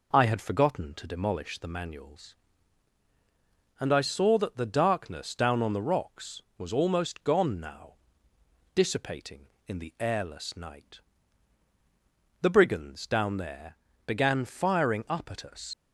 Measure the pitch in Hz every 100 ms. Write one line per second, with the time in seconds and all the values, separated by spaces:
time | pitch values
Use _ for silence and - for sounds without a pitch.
0 | _ 139 117 110 - 92 143 - 76 73
1 | 80 85 104 87 71 - 87 87 85 76
2 | 69 73 - _ _ _ _ _ _ _
3 | _ _ _ _ _ _ _ _ 135 143
4 | 139 - 196 220 196 - 113 135 180 185
5 | - 78 - - 120 120 113 101 120 180
6 | - - - - _ _ 90 117 180 180
7 | 170 - - 165 175 92 78 71 - _
8 | _ _ _ _ _ _ _ - 185 -
9 | - 76 - 69 71 _ - 95 82 _
10 | 117 110 90 73 - 87 82 73 _ -
11 | _ _ _ _ _ _ _ _ _ _
12 | _ _ _ _ 180 196 175 90 71 67
13 | - 113 104 98 82 69 78 - _ _
14 | - 107 139 135 123 - 185 185 139 107
15 | - 160 - 95 - - - - _